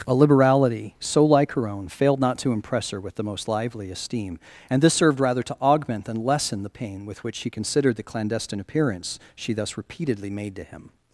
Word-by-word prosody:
A 130 - +2
liberality 130 -6 +5
so 150 - +3
like 145 -1 +5
her 130 -6 -2
own 100 -2 -9
failed 140 - +2
not 125 -1 +1
to 135 - 0
impress 110 0 -3
her 100 - -7
with 95 0 -12
the 110 - -5
most 105 -2 -6
lively 110 -3 -4
esteem: 95 -1 -7 0.3
and 130 +1 +3
this 165 -2 +7
served 155 -3 +4
rather 125 -2 +1
to - - -9
augment 135 -6 +2
than 115 -1 -6
lessen 130 -6 0
the 100 - -8
pain 100 -2 -11
with 105 +2 -13
which 115 -1 -7
she 120 - -5
considered 125 +4 +1
the 110 - -10
clandestine 110 -1 -5
appearance 100 - -2 0.2
she - - -5
thus - - -5
repeatedly 110 -11 -5
made 100 0 -8
to 90 - -11
him. - - -20
115 Hz, 210 wpm, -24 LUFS, 100-135 Hz, 0.3 s, this